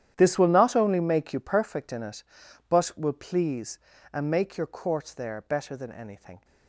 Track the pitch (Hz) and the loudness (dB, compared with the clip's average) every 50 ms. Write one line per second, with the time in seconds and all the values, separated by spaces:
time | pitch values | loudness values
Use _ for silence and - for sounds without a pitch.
0 | _ _ _ - 185 180 - - 180 170 170 185 226 247 - 240 214 208 190 180 | _ _ _ 4 4 4 6 4 4 6 8 6 6 6 4 2 2 2 2 0
1 | 170 165 165 156 156 - - - _ - - 208 214 - - 151 - - 127 117 | 2 2 0 0 0 -2 -8 -8 _ 0 0 0 0 0 -8 -10 -8 -8 -8 -8
2 | 113 104 104 - _ _ - - - - - _ _ _ 170 175 170 - - - | -8 -8 -10 -14 _ _ -20 -20 -20 -20 -20 _ _ _ 2 2 2 0 -8 -4
3 | 156 147 139 _ - - 185 180 170 156 135 120 107 - - _ _ _ _ - | -4 -4 -4 _ -10 -4 -2 -2 0 0 -4 -6 -8 -12 -16 _ _ _ _ -20
4 | _ - - 147 147 147 160 175 196 196 - - 160 - - - - 180 160 151 | _ -10 -6 -4 -2 0 0 0 -2 -2 -4 -8 -8 -8 -8 -8 -4 -4 -4 -4
5 | - - - - 123 113 110 107 - _ 147 147 - - 139 127 131 117 - 110 | -4 -10 -12 -10 -8 -8 -8 -10 -6 _ -4 -4 -4 -8 -12 -12 -12 -14 -12 -14
6 | 117 107 101 - _ - 90 98 _ _ _ _ _ | -16 -16 -16 -18 _ -20 -20 -20 _ _ _ _ _